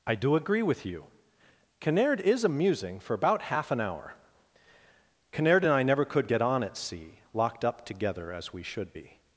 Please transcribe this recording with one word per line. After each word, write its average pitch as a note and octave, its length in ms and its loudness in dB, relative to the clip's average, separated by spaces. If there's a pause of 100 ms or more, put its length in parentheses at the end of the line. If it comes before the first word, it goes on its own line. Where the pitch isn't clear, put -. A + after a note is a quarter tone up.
'I A2+ 80 2
do C3 200 2
agree G3+ 280 0
with D#3+ 220 0
you. E2+ 200 -8 (720)
Kinnaird G#3+ 420 2
is A#3 220 2
amusing C#3+ 560 0
for - 140 -4
about E3+ 300 2
half D3 280 -2
an B2+ 80 0
hour. F#2 360 -4 (1160)
Kinnaird E3 320 4
and D#3+ 80 4
I C3+ 120 4
never C3+ 220 4
could C#3 220 0
get A2+ 160 2
on B2 220 2
at G2 120 -8
sea, D#2+ 440 -12 (140)
locked A#2 300 -2
up - 220 -2
together F#2 460 -6
as F2 200 -10
we F2+ 100 -12
should F2+ 320 -10
be. - 280 -20 (160)